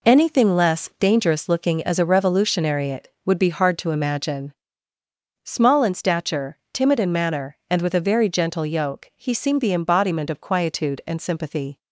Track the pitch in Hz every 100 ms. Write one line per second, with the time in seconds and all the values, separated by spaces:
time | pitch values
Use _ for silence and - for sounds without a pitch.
0 | 226 269 320 - 214 175 175 160 - _
1 | 196 226 185 156 - 170 - 160 - 175
2 | 170 185 185 185 208 - 156 147 139 135
3 | _ _ - 185 185 160 185 170 170 151
4 | 147 147 160 139 139 _ _ _ _ _
5 | _ _ _ _ - - 233 294 226 180
6 | 190 170 - 151 135 - _ - 262 269
7 | 185 170 170 151 135 - _ 180 175 175
8 | 175 226 214 180 165 170 156 156 143 139
9 | - _ - 240 277 285 226 180 165 175
10 | 202 165 147 151 - 185 170 - 147 139
11 | - 165 - 165 151 151 139 143 _